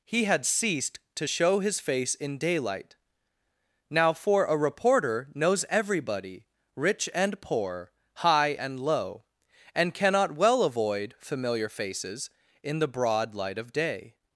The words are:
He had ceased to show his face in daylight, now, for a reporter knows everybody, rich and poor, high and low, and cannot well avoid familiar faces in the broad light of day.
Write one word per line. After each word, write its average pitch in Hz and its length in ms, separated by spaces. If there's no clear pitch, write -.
He 226 200
had 175 200
ceased - 540
to 151 120
show 180 340
his 196 200
face 127 360
in 143 220
daylight, 131 580
now, 165 240
for 196 320
a 156 120
reporter 147 760
knows 175 360
everybody, 113 760
rich 170 400
and 196 260
poor, 92 500
high 147 440
and 131 220
low, 113 440
and 170 200
cannot 190 400
well 220 280
avoid 110 560
familiar 120 500
faces 101 600
in 151 180
the 156 80
broad 113 440
light 98 240
of 117 140
day. 131 460